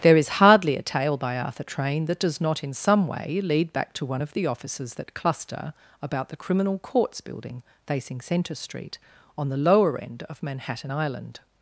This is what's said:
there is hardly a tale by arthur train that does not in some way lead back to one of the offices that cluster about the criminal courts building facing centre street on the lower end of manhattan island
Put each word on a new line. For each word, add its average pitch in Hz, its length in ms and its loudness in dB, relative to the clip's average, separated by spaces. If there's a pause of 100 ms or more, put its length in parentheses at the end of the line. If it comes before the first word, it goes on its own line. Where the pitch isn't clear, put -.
there 165 160 10
is - 220 0
hardly 196 380 8
a - 40 -8
tale 143 340 -2
by 127 220 -4
arthur - 260 -6
train 147 420 -2
that 170 140 -2
does 165 220 0
not 156 220 0
in 139 100 -8
some 202 340 4
way 151 360 -4
lead 160 280 2
back - 220 -4
to - 120 -6
one 131 180 -4
of 147 120 -6
the 190 140 -2
offices 131 480 -6
that - 220 -12
cluster - 580 -4 (300)
about 135 260 -6
the - 80 -12
criminal 196 420 -2
courts - 440 -2
building 123 400 -12 (240)
facing 131 340 -6
centre 175 340 -2
street - 440 -12 (400)
on 139 100 -2
the 135 80 -2
lower 165 420 4
end - 260 -10
of - 180 -12
manhattan 135 500 -6
island 135 520 -6 (200)